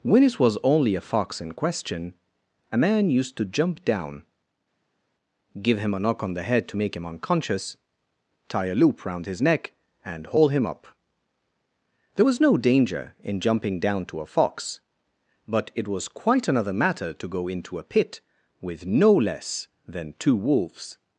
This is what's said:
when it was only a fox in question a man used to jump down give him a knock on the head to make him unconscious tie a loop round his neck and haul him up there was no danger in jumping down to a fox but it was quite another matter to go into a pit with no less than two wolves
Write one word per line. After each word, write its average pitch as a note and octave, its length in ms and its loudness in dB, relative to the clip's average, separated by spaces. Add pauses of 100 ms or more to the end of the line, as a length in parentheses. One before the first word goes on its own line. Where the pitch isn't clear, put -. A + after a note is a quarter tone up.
when G3+ 200 6
it C4 160 2
was A2+ 240 6
only C3 320 4
a E2+ 60 -2
fox - 380 -2
in E2 120 -10
question F2+ 640 -6 (560)
a A2 60 0
man G3 340 2
used C3 240 0
to A2 100 -2
jump D3+ 400 -2
down D#2 380 -4 (1400)
give A2+ 160 2
him G#2 160 -2
a F#2+ 60 -4
knock A2+ 240 -2
on F#2+ 100 -4
the F2 80 -6
head A#2 280 0
to G2+ 80 -6
make G#2 200 -4
him E2+ 80 -8
unconscious G2 720 -4 (720)
tie F#2+ 200 -2
a F#2 60 -4
loop C#3+ 300 2
round F2 220 -6
his F#2+ 160 -6
neck D#3 320 0 (320)
and D#2+ 220 -10
haul D3+ 200 4
him C#3 160 2
up D#2+ 220 -8 (1300)
there G3+ 80 6
was C4 180 4
no C#4+ 180 6
danger A#2+ 640 2
in G2+ 180 -4
jumping G#2+ 380 0
down G2 280 -2
to D#2+ 140 -8
a D#2 60 -10
fox - 540 -2 (680)
but G#2+ 260 -2
it G#2+ 140 -4
was G2 200 -4
quite B3 400 0
another A2 260 0
matter G#2 400 -2
to F#2 140 -10
go F2+ 200 -6
into F2+ 320 -6
a - 40 -10
pit - 380 -2 (400)
with E2+ 240 -8
no C#3+ 260 4
less F#2+ 560 0 (200)
than E2 320 -8
two C3+ 160 4
wolves G#2 640 -2 (200)